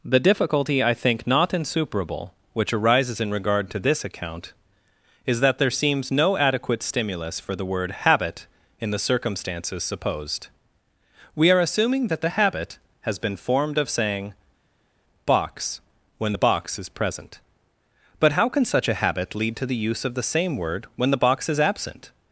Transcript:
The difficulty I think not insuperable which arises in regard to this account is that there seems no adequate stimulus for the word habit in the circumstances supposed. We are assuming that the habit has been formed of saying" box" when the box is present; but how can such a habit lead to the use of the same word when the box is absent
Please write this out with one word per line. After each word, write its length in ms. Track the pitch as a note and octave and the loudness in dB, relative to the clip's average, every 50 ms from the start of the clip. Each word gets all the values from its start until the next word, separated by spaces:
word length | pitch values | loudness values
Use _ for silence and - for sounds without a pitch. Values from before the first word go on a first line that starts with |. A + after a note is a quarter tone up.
| - | 0
The 140 | B2+ B2+ C3 | 4 2 4
difficulty 640 | D#3+ F#3 G#3 - G#3 D3+ - C#3+ C#3 C#3 C#3+ C3 | 6 4 4 4 2 2 2 0 2 2 2 2
I 140 | A#2+ A#2 A#2+ | 4 2 2
think 320 | - - B2+ A#2 A2+ - | 4 2 2 2 2 0
not 260 | B2 B2+ C#3+ E3+ - - | 2 4 4 4 2 0
insuperable 800 | E3+ D#3 - - E3 D#3 - - G2+ F2 D#2 - - F2 G2 _ _ _ _ _ | -4 -4 -2 -2 -2 -2 0 -2 -4 -2 -2 -6 -8 -8 -12 _ _ _ _ _
which 200 | A2+ G#2+ - - | -2 0 0 0
arises 480 | G#2+ G#2 A2+ A#2+ C3+ C3+ B2 A2+ G#2 | 2 4 6 6 6 4 0 -2 -4
in 80 | A2+ G#2 | -2 -2
regard 400 | G#2 G2+ F#2+ G#2 G2+ G2+ G2 F#2 | -2 -2 0 0 0 0 0 -2
to 100 | - G2+ | -6 -2
this 240 | F#2+ C3+ D3+ - - | 0 0 0 0 -4
account 500 | - - - F2 E2 E2 F2 - - - _ _ _ _ _ _ _ _ _ _ _ _ _ _ | -10 -10 -10 -10 -8 -8 -10 -12 -14 -20 _ _ _ _ _ _ _ _ _ _ _ _ _ _
is 140 | - B2 A#2 | -4 0 2
that 180 | C3 C3+ C3 - | 2 2 4 2
there 100 | C#3 B2+ | 0 0
seems 420 | - - - D3 C#3+ C#3 C3 - | 0 0 0 0 0 0 -2 0
no 260 | C3+ C#3 D3+ F#3 G3+ | 0 2 2 2 2
adequate 440 | - D3 C3+ C3 B2 - - A#2+ A2+ | 2 2 2 2 0 0 -2 -2 -2
stimulus 580 | - - - B2+ A2 G#2 F#2+ E2+ E2 E2 - - | -2 -4 -2 -2 -2 -2 -4 -4 -6 -6 -8 -8
for 160 | - - G2 | -6 -6 -4
the 120 | F2+ G2 | -4 -2
word 240 | F#2 F#2+ F#2 F#2 F2 | -2 -2 -2 -2 -4
habit 560 | F2 - - E3 D#3 A#2 F#2 E2+ - - - _ _ _ _ _ _ _ | -6 0 4 4 4 4 2 -4 -6 -10 -20 _ _ _ _ _ _ _
in 100 | A2+ G#2+ | -4 -4
the 80 | G#2 | -4
circumstances 840 | G2+ - - B2+ B2 - A2+ G2+ - - G2 F2 E2+ - - F#2+ F2 - | -4 0 0 0 0 0 -4 -4 -4 -6 -6 -6 -6 -6 -6 -8 -6 -6
supposed. 640 | - G2+ F#2 - G#2+ E2 D2+ D2+ D2 - - - - _ _ _ _ _ _ _ _ _ _ _ _ _ - - - _ | -6 -8 -4 -4 -4 -4 -4 -6 -6 -8 -8 -10 -16 _ _ _ _ _ _ _ _ _ _ _ _ _ -20 -20 -14 _
We 160 | D3 D#3 F3 | 2 4 4
are 80 | F#3 F#3 | 6 4
assuming 480 | F3 - - - A3 A#3+ C4 C4+ C4 | 2 0 0 0 0 2 2 0 0
that 140 | F#3+ E3 - | -2 -2 -2
the 100 | - E3 | -2 -4
habit 480 | - - G#3 G2 - D#2+ E2+ _ - - _ _ _ _ | 0 2 0 0 0 -4 -8 _ -12 -20 _ _ _ _
has 180 | - A#2 G#2 - | -4 -4 -4 -2
been 180 | - G#2 G2 | -4 -6 -6
formed 400 | - - - B2+ C3+ D3 D3+ D3 | -4 -2 0 0 0 0 0 -2
of 140 | D3+ D3 C3+ | -2 -2 -2
saying" 420 | - - A2 G#2 G2+ G2 G2 G#2 G2+ _ _ _ _ _ _ _ _ _ _ _ _ _ _ _ _ _ _ | -2 -2 0 0 -2 -4 -6 -8 -12 _ _ _ _ _ _ _ _ _ _ _ _ _ _ _ _ _ _
box" 540 | - C3 G#2 E2 - _ - - - - - _ _ _ _ _ _ _ _ | 2 2 2 2 -2 _ -10 -10 -10 -10 -12 _ _ _ _ _ _ _ _
when 160 | A2+ G#2+ | -2 -2
the 80 | G#2 | 0
box 420 | F#2 C3 A#2+ G2+ E2+ - - - - | 2 4 4 4 2 -2 -6 -10 -10
is 80 | F#2 | -10
present; 540 | - _ - A2 F#2+ - - F2 - - - _ _ _ _ _ _ _ _ _ _ _ _ _ _ _ | -12 _ -2 -2 -2 -2 -6 -14 -18 -20 -20 _ _ _ _ _ _ _ _ _ _ _ _ _ _ _
but 140 | _ D#3 D3+ | _ 2 4
how 160 | D3 F3 G#3+ | 4 4 0
can 160 | B3 - C#4+ B3 | 2 2 0 2
such 240 | - - C3 - | 2 2 0 2
a 140 | - G#2+ - | 0 0 0
habit 340 | A#2 F#2 E2 F2+ F#2 - - | 0 0 0 -2 -4 -4 -4
lead 220 | G#2 A2 A2+ A2+ | -4 -4 -4 -4
to 80 | - C3 | -4 -4
the 100 | B2 C3 | -4 -2
use 300 | A#2 G#2+ A2 A2+ - - | -2 0 -2 -2 -2 -4
of 80 | B2+ B2 | -4 -4
the 100 | B2 A#2 | -4 -6
same 320 | - - D#3+ F3+ F#3 D3+ | -2 -2 -2 0 0 -2
word 320 | G2+ E2+ D#2+ E2+ G2 - - _ | -2 -2 -2 -4 -6 -8 -12 _
when 140 | - B2 C3+ | -2 0 0
the 80 | C#3 | 2
box 320 | B2+ C3+ B2 C3+ - - - | 4 4 4 4 2 0 -2
is 100 | D3+ C#3+ | 0 2
absent 520 | D3 E3+ G#3+ - - A#2 - - - - _ _ _ _ | 2 0 0 -4 -10 -12 -12 -14 -20 -20 _ _ _ _